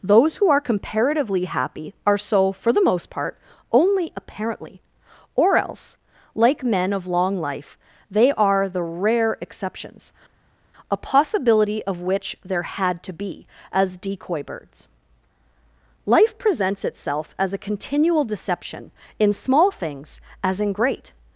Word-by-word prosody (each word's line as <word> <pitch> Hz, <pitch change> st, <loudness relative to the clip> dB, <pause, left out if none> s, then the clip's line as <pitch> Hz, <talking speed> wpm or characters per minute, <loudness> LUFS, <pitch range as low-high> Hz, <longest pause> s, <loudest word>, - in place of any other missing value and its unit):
Those 230 Hz, +11 st, +6 dB
who 400 Hz, -, +4 dB
are 285 Hz, -1 st, +5 dB
comparatively 225 Hz, -3 st, 0 dB
happy 155 Hz, +3 st, -4 dB
are 205 Hz, 0 st, +5 dB
so, 195 Hz, -2 st, +2 dB
for 215 Hz, +5 st, +1 dB
the 405 Hz, -, +3 dB
most 180 Hz, -, +1 dB
part, -, -, -5 dB, 0.3 s
only 350 Hz, +7 st, +4 dB
apparently, 220 Hz, +2 st, -8 dB, 0.6 s
or 390 Hz, -, +5 dB
else, -, -, -4 dB, 0.4 s
like 245 Hz, +4 st, +3 dB
men 195 Hz, -5 st, +1 dB
of 195 Hz, -2 st, -3 dB
long 180 Hz, +1 st, 0 dB
life, 145 Hz, -2 st, -6 dB, 0.3 s
they 225 Hz, +7 st, +5 dB
are 195 Hz, -4 st, +3 dB
the 185 Hz, -1 st, -3 dB
rare 215 Hz, +7 st, +1 dB
exceptions, -, -, -7 dB, 0.8 s
a -, -, 0 dB
possibility 230 Hz, -, +3 dB
of 190 Hz, -3 st, -5 dB
which 195 Hz, +2 st, -2 dB
there 180 Hz, -1 st, -2 dB
had 180 Hz, -1 st, -2 dB
to 185 Hz, -, -7 dB
be, 195 Hz, +3 st, -9 dB, 0.3 s
as 190 Hz, -1 st, +1 dB
decoy 185 Hz, -3 st, -5 dB
birds. 145 Hz, -, -11 dB, 1.2 s
Life 440 Hz, 0 st, +5 dB
presents 200 Hz, -, 0 dB
itself 150 Hz, +2 st, -4 dB
as 195 Hz, 0 st, 0 dB
a 195 Hz, -, -3 dB
continual 290 Hz, -, +1 dB
deception 215 Hz, -5 st, -4 dB, 0.3 s
in 210 Hz, -1 st, +4 dB
small 290 Hz, -, +4 dB
things 150 Hz, -, -6 dB, 0.2 s
as 190 Hz, +1 st, +1 dB
in 205 Hz, -1 st, +1 dB
great. 225 Hz, +7 st, -2 dB
205 Hz, 140 wpm, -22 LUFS, 185-245 Hz, 1.2 s, Those